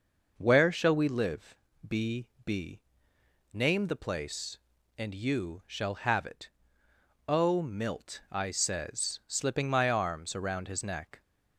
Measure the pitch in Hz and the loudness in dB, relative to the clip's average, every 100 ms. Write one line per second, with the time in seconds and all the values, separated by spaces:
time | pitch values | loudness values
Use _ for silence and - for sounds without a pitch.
0 | _ _ _ _ 104 131 170 175 165 156 | _ _ _ _ 6 8 6 4 2 4
1 | 147 123 101 76 - - _ _ 107 110 | 2 2 -2 -2 -12 -20 _ _ -4 0
2 | 110 120 120 _ - 101 82 104 _ _ | 0 -4 -8 _ -4 -4 -4 -12 _ _
3 | _ _ _ _ _ 101 135 190 202 - | _ _ _ _ _ 0 2 4 0 -2
4 | - 85 73 - - - _ _ _ - | -2 -4 -4 -8 -10 -12 _ _ _ -8
5 | 110 98 123 139 87 85 _ - 101 101 | -8 -4 -2 0 -2 -8 _ -4 -4 -2
6 | 120 107 85 - - _ _ _ _ _ | 2 2 0 -14 -20 _ _ _ _ _
7 | _ _ - 151 170 175 151 101 113 87 | _ _ 0 2 4 2 -2 -2 -2 -4
8 | - - _ 98 98 - - 90 76 - | -10 -18 _ -4 -2 -2 0 0 -4 -4
9 | - - _ - 135 127 139 131 127 117 | -6 -6 _ -2 0 0 2 2 4 4
10 | 87 80 85 98 95 92 92 92 104 82 | 2 -4 -6 -4 -2 -4 -4 -6 -4 -6
11 | - - _ _ _ | -8 -20 _ _ _